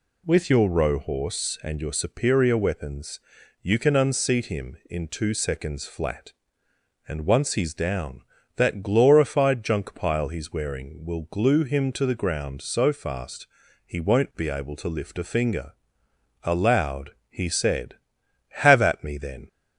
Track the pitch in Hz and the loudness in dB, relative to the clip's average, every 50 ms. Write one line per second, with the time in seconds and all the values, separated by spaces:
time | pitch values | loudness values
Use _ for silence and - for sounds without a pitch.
0 | _ _ _ _ _ 165 165 185 - - 135 120 107 95 85 85 78 76 73 67 | _ _ _ _ _ 4 4 4 6 6 6 6 6 6 4 4 4 4 2 0
1 | - - 71 67 69 76 - - - - - - - 78 78 73 76 73 73 - | -2 -4 -4 -4 -4 -4 -4 -6 -6 -6 -8 -8 -8 -6 -6 -4 -6 -6 -4 -6
2 | - - _ - - 120 131 135 131 123 117 113 101 90 80 _ - 73 71 71 | -6 -8 _ -2 0 2 4 4 4 4 2 2 2 0 0 _ -6 -8 -8 -8
3 | 76 - - - _ _ _ - - _ _ _ _ 85 104 113 - 151 143 135 | -10 -12 -16 -18 _ _ _ -20 -20 _ _ _ _ 0 0 2 2 4 4 4
4 | 135 139 131 - - - 127 120 117 - 92 71 64 64 73 - _ - 85 87 | 2 2 0 -2 0 0 0 0 0 -4 -6 -8 -6 -10 -14 -16 _ -8 -6 -6
5 | 82 80 - - 110 104 110 - - - 78 - - 78 73 71 - - - - | -6 -6 -4 -2 -2 -2 -2 -2 -2 -4 -4 -4 -4 -6 -6 -8 -10 -14 -8 -6
6 | 80 64 - - _ - _ _ _ _ _ _ _ _ _ _ _ _ _ _ | -6 -6 -6 -8 _ -20 _ _ _ _ _ _ _ _ _ _ _ _ _ _
7 | _ - 80 78 78 85 107 135 147 - - 107 90 80 - - 82 87 101 95 | _ -10 -8 -4 2 2 2 2 2 0 -2 -2 -2 -2 -2 -4 -2 -2 -2 -4
8 | 78 69 65 62 _ _ _ _ _ _ _ - 127 120 - 101 95 98 101 113 | -4 -8 -10 -14 _ _ _ _ _ _ _ 0 0 0 0 -4 -4 2 4 6
9 | 123 139 147 151 147 - - 147 139 135 135 120 107 - 113 104 98 - _ - | 8 8 8 8 6 4 2 2 2 2 0 0 0 0 0 0 -2 -6 _ -4
10 | - 85 78 78 73 69 82 82 76 - - 80 73 73 69 65 67 69 80 78 | -2 0 0 0 -2 -2 -4 -8 -8 -6 -6 -4 -4 -4 -6 -8 -10 -12 -14 -12
11 | 80 82 85 82 80 - - 101 110 131 143 160 151 120 147 143 135 135 127 - | -8 -6 -6 -6 -6 -6 -4 0 2 4 4 2 0 0 -2 0 0 -2 -2 -2
12 | 139 127 127 - - 92 80 73 71 69 67 67 - - - 117 127 147 143 - | -2 -2 -2 -2 -2 -2 -2 -2 -4 -6 -8 -10 -10 -6 -2 0 2 0 0 -2
13 | - - 65 64 62 - - - - _ _ _ _ _ _ _ _ _ - 87 | -6 -6 -6 -6 -8 -12 -14 -18 -18 _ _ _ _ _ _ _ _ _ -8 -4
14 | 80 95 113 135 139 - _ - 80 76 69 71 69 69 73 - - 90 80 76 | 0 2 2 2 0 -2 _ -6 -4 -4 -4 -4 -6 -8 -10 -8 -6 -6 -6 -6
15 | 69 - - 90 82 - - 117 123 120 101 76 - - _ _ _ _ _ _ | -8 -8 -8 -10 -8 -4 -2 -2 0 0 -2 -4 -8 -10 _ _ _ _ _ _
16 | _ _ _ _ _ _ _ _ - 85 87 87 92 113 123 104 78 69 67 69 | _ _ _ _ _ _ _ _ -4 -2 0 2 2 2 2 2 0 -2 -6 -8
17 | 67 - _ _ _ _ _ - 92 82 - - - 110 85 65 62 - - _ | -12 -14 _ _ _ _ _ -6 -4 -4 -2 0 0 0 0 -2 -6 -10 -18 _
18 | _ _ _ _ _ _ _ _ _ _ - - - 147 139 120 113 87 - _ | _ _ _ _ _ _ _ _ _ _ -10 4 8 8 8 8 6 2 2 _
19 | - 76 73 69 71 69 65 62 - - _ _ _ _ _ | -6 -8 -8 -6 -8 -10 -10 -12 -16 -20 _ _ _ _ _